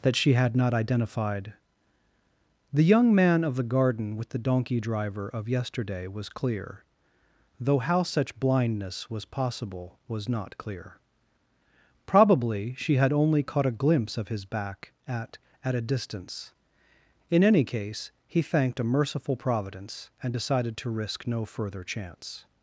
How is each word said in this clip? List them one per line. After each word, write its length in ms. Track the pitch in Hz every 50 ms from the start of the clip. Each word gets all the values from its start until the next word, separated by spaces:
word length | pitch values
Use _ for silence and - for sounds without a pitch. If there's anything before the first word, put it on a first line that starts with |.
| -
That 120 | 139 120
she 180 | - - 151 127
had 220 | 123 127 120 113
not 180 | 127 127 123 120
identified 800 | 117 110 110 127 120 117 104 - 117 107 104 104 101 98 107 - _ _ _ _ _ _ _ _ _ _ _ _ _ _ _ _ _ _ _ _ _ _ _ 135
the 100 | 143 160
young 300 | 170 208 233 247 233 214
man 300 | 190 185 175 170 165 165
of 120 | 151 123
the 80 | 131 123
garden 520 | 113 123 131 131 127 120 110 110 104 107
with 140 | 107 117 _
the 100 | - 123
donkey 400 | 113 131 127 131 123 - 127 117
driver 500 | 104 113 113 107 107 104 98 104 98 101
of 200 | - 113 104 113
yesterday 580 | 127 127 123 - - 127 110 95 98 90 90
was 200 | 95 98 107 104
clear 580 | - - - - 127 113 98 95 - - - _ _ _ _ _ _ _ _ _ _ _ _ _ _ _ _
though 180 | 117 131 143
how 240 | 135 117 151 175 180
such 380 | 175 - - 151 131 - - -
blindness 720 | - 127 131 131 123 117 110 104 98 92 - - - -
was 120 | 117 107 -
possible, 760 | _ - 139 131 123 117 - 117 101 92 90 90 90 - _ _
was 200 | - 113 107 104
not 300 | 113 120 110 95 - -
clear. 360 | - - 110 101 87 - - - _ _ _ _ _ _ _ _ _ _ _ _ _ _ _ _ _ _ _ _ _ _
Probably 680 | - - 196 214 202 190 135 120 117 107 101 101 120 131
she 200 | - - - 147
had 180 | 127 135 135 147
only 300 | 147 151 156 156 151 139
caught 240 | - - 147 135
a 100 | 135 117
glimpse 400 | 107 135 151 170 139 110 110 -
of 120 | 120 104 -
his 140 | 113 104 95
back 500 | - - 107 101 98 95 _ - - _ _ _
at 300 | - 123 117 113 - - - _ _ _ _ -
at 120 | 131 123
a 60 | 123
distance; 720 | 117 117 135 120 - - - 98 90 - - - - - _ _ _ _ _ _ _ _ _ _ _ _ _ _ _ _
in 140 | 170 170 190
any 200 | 214 220 165 123
case 480 | - - 110 101 104 110 - - - _ _ _
he 140 | _ - 170
thanked 380 | 156 - - 151 131 127 120 -
a 100 | 117 113
merciful 460 | 123 143 147 139 - 139 _ - 131
Providence 720 | 123 - 131 120 107 98 98 95 95 98 101 - - - _ _ _ -
and 100 | 127
decided 460 | 117 120 - - 139 127 117 117 110
to 140 | - - 120
risk 360 | 113 110 107 101 - - -
no 180 | 120 117 113 110
further 380 | - - - 110 101 92 98
chance. 600 | 90 - - 117 98 87 - _ - - - - - _ _ _